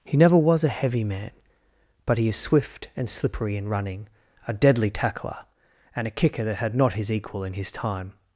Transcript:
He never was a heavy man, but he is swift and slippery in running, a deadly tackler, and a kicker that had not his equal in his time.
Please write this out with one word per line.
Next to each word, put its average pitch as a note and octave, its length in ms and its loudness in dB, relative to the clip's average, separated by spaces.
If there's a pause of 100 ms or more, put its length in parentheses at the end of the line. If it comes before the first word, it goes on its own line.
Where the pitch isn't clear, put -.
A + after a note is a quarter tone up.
He - 140 -2
never E3+ 200 8
was D#3+ 260 4
a D3+ 60 2
heavy B2 340 -2
man, G2+ 280 -6 (720)
but A#2+ 120 2
he A2+ 100 2
is G#2+ 80 0
swift - 600 0
and B2 140 -4
slippery - 480 -2
in G2+ 120 -6
running, G2+ 380 -6 (400)
a A2 60 -4
deadly A#2 360 4
tackler, - 560 -6 (500)
and A2+ 120 -6
a A2 40 -6
kicker C#3+ 320 0
that G#2+ 140 -2
had A2+ 180 -4
not B2+ 180 4
his G#2 180 -4
equal G#2 320 -4
in F#2+ 100 -6
his F#2+ 180 -6
time. G2 420 -6 (220)